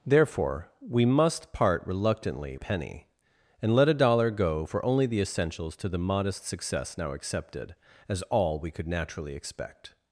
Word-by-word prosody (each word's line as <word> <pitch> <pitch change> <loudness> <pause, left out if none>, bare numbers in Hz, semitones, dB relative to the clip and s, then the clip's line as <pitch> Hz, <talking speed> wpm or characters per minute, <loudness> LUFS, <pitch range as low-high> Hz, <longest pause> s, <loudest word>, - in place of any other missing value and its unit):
Therefore 150 - +3
we 120 - +2
must 160 +5 +3
part 85 - +2
reluctantly 95 -9 -2
penny, 65 - -6 0.5
and 110 +1 +2
let 140 +4 +8
a - - +7
dollar 115 -5 +5
go 80 -8 0
for 100 +6 -4
only 130 +1 +4
the 110 -4 0
essentials 85 -4 -3
to 100 - -5
the 90 0 -3
modest 95 +1 -2
success - - -4
now - - -4
accepted - - -7 0.3
as - - -3
all 75 0 +1
we 85 +1 -7
could 80 - -9
naturally 80 -3 -5
expect. 70 - -11
100 Hz, 160 wpm, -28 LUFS, 85-125 Hz, 0.5 s, let